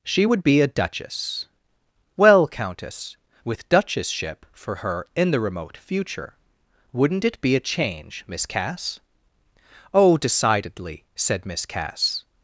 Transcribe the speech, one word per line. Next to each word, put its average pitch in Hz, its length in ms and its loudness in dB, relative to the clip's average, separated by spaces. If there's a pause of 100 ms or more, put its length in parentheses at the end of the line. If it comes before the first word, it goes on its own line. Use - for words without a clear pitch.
"She - 220 2
would 220 200 2
be 143 180 6
a 139 60 4
Duchess." - 760 -6 (720)
"Well, 190 320 8
Countess, - 680 -10 (260)
with - 240 -6
Duchessship - 880 -2
for - 220 -10
her 92 380 -6
in 180 180 2
the 131 100 2
remote 90 340 -6
future. - 640 -8 (560)
Wouldn't 151 320 2
it 226 160 -2
be 127 120 2
a 131 60 2
change, 87 680 -6
Miss 90 200 -6
Cass?" - 560 -6 (920)
"Oh 190 220 8
decidedly!" 104 880 -2 (140)
said - 280 -2
Miss 90 200 -8
Cass. - 580 -6 (200)